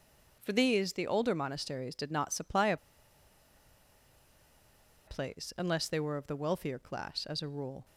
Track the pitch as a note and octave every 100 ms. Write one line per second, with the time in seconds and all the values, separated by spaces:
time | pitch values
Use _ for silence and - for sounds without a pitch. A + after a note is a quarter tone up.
0 | _ - - - - G#3 B3+ G#3+ F#3+ -
1 | - G3+ A#3 E3+ C#3 C#3+ - C3+ C3 -
2 | C#3+ D#3 - - E3+ F#3+ G#3 F3 - -
3 | - - - - _ - - _ - _
4 | - - _ _ _ - - - _ -
5 | - - C3+ - - - F3+ E3 - D#3+
6 | D3+ D3 C#3 C#3+ D3+ F3+ D3+ B2+ - C3+
7 | - - - D3+ D3 C#3+ C3+ C#3 -